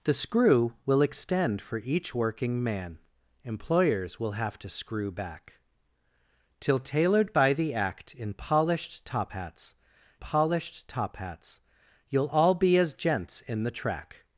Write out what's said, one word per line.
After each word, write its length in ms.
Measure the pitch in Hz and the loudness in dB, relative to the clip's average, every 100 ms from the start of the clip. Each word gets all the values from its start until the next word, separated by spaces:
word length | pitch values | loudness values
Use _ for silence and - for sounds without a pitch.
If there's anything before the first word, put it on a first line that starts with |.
The 100 | - | 0
screw 600 | 143 - 226 247 127 117 - | 0 0 4 6 6 2 -2
will 160 | - 135 | 0 2
extend 600 | 143 - - 185 170 101 | 2 0 -2 0 0 -2
for 180 | - 113 | -6 -8
each 360 | 110 160 - | -2 -4 -2
working 480 | 123 113 - 120 123 | -2 -2 -2 -4 -2
man, 340 | 120 101 90 82 _ _ _ _ | -2 -2 -6 -12 _ _ _ _
Employers 760 | 123 110 - 165 180 101 90 - | -10 -10 0 2 2 0 -4 -6
will 140 | 110 | -6
have 240 | 101 110 - | -2 -6 -6
to 100 | 98 | -10
screw 420 | - - 110 101 | -10 -6 -4 -4
back, 480 | 92 92 78 - _ _ _ _ _ _ _ _ _ _ _ | -6 -10 -12 -20 _ _ _ _ _ _ _ _ _ _ _
Till 200 | - 135 | 0 0
tailored 540 | 131 147 175 208 208 | 0 0 2 2 2
by 200 | 156 135 | 4 4
the 200 | 139 160 | 2 0
act, 400 | 117 95 - - | 0 -2 -4 -18
in 180 | 127 107 | -8 -8
polished 720 | 98 - 156 160 170 - - | -8 0 2 2 0 -4 -14
top 280 | - 123 95 | -6 -4 -4
hats 440 | 95 87 - - _ _ _ _ _ | -6 -10 -12 -18 _ _ _ _ _
polished 720 | - 151 160 170 - - - | -2 2 2 0 -4 -16 -10
top 280 | 123 107 - | -6 -6 -6
hats, 440 | 92 82 - - _ _ _ _ _ | -10 -10 -18 -20 _ _ _ _ _
You'll 200 | 135 143 | -2 2
all 260 | 156 170 | 4 4
be 240 | 180 185 180 | 4 4 6
as 160 | 170 | 4
gents 480 | - 170 131 87 - | 0 0 0 -4 -10
in 220 | - 110 | -6 -4
the 60 | 113 | -4
track! 540 | - 123 85 - - _ | -4 -6 -6 -12 -20 _